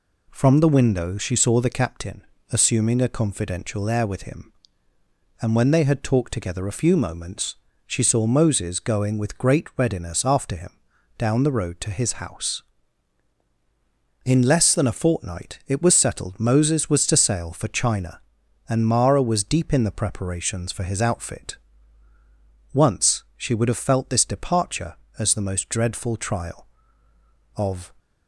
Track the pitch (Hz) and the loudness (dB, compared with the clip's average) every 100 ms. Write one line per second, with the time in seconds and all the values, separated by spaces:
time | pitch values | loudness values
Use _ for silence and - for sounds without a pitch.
0 | _ _ _ - 135 143 160 139 120 92 | _ _ _ 2 6 6 6 6 4 2
1 | 85 101 - 120 - 117 120 - 127 _ | -2 -6 -2 0 4 2 2 -2 -4 _
2 | 104 95 - _ _ 117 - 113 110 123 | -12 -12 -20 _ _ 0 2 2 2 2
3 | 123 - 107 - 107 90 - 104 104 117 | 0 0 -4 -4 -6 -6 -8 -6 -2 -2
4 | 110 92 - - - _ _ _ _ _ | -2 -6 -10 -14 -18 _ _ _ _ _
5 | _ _ _ _ 117 113 127 165 143 143 | _ _ _ _ 0 2 4 4 2 0
6 | - 131 - - 101 90 95 - 160 185 | 2 0 0 -8 -8 -6 -6 0 2 2
7 | 92 82 85 98 - - _ _ _ - | 0 -4 -12 -8 -8 -10 _ _ _ -2
8 | 120 117 110 135 165 135 87 90 - 107 | 0 2 2 4 4 2 -4 -6 -2 -2
9 | 104 107 104 - 127 147 - - 123 95 | -2 -4 -6 -2 2 2 0 -4 -2 -4
10 | 85 82 127 143 - 87 82 _ _ _ | -6 -4 0 0 -2 -10 -10 _ _ _
11 | _ - 110 117 147 123 87 87 - 101 | _ -6 -2 2 2 0 -4 -6 -8 -4
12 | 117 - 90 - - - _ _ _ _ | -4 -4 -12 -8 -8 -8 _ _ _ _
13 | _ _ _ _ _ _ _ _ _ _ | _ _ _ _ _ _ _ _ _ _
14 | _ _ 127 131 123 165 - - 127 - | _ _ 2 4 4 4 4 2 0 2
15 | 165 160 - 85 - - - 139 175 - | 0 0 -4 -12 -14 -20 -6 0 4 4
16 | 123 - 90 95 113 139 151 156 - 147 | 2 -2 -10 -2 2 4 2 0 0 0
17 | - 143 - 95 85 - 110 - 120 104 | 2 2 2 -2 -6 -8 -6 -2 0 0
18 | 82 - _ _ _ _ - 113 110 117 | -4 -12 _ _ _ _ -4 0 2 4
19 | 127 143 120 107 - 160 160 143 107 - | 4 4 2 0 0 -2 0 0 0 -2
20 | 104 - 92 87 - 92 90 - 92 98 | -6 -4 -8 -6 -6 -6 -8 -8 -6 -2
21 | 117 - - - - - _ _ _ _ | -2 -2 -8 -12 -14 -18 _ _ _ _
22 | _ _ _ _ _ _ _ 131 147 90 | _ _ _ _ _ _ _ 2 2 4
23 | - - _ _ - 113 120 117 - 131 | -2 -2 _ _ -4 0 0 0 0 0
24 | - 123 - - - 180 - - - - | 0 -2 -2 -4 -2 -2 -2 -8 -10 -14
25 | _ - 107 - 98 95 - 117 117 110 | _ -6 -2 -2 -2 -6 -4 -2 -2 -2
26 | 120 113 - 95 85 - - _ _ _ | -6 -6 -4 -6 -6 -12 -20 _ _ _
27 | _ _ _ _ _ - 101 92 90 - | _ _ _ _ _ -4 -4 -4 -12 -20
28 | _ _ | _ _